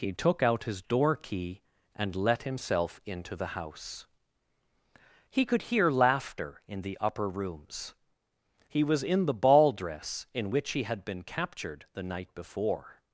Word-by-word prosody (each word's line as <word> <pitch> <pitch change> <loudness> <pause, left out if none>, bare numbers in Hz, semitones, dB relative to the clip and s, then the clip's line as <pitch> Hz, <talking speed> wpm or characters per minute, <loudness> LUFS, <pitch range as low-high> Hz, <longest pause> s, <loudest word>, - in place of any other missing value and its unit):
He 100 - -2
took 170 - +2
out 115 -2 +4
his 105 -5 -5
door 140 +10 +3
key 90 -4 -7 0.3
and 100 -3 -3
let 115 +5 +2
himself 125 - -2
into 90 -4 -8
the - - -5
house. 80 -2 -9 1.2
He 265 - +3
could 240 -1 +1
hear 210 -8 +4
laughter 130 0 +2
in 100 -2 -8
the 95 0 -6
upper 105 -1 0
rooms. 90 -6 -7 0.8
He 150 - +2
was 150 -2 +2
in 185 +1 +2
the 140 - +2
ball 140 +6 +8
dress 85 -6 -6
in 115 -6 -3
which 140 +3 0
he 140 -4 -1
had 110 -4 -5
been 95 -3 -7
captured - - -6
the 95 - -8
night 90 0 -8
before. - - -4
110 Hz, 160 wpm, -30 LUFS, 95-140 Hz, 1.2 s, ball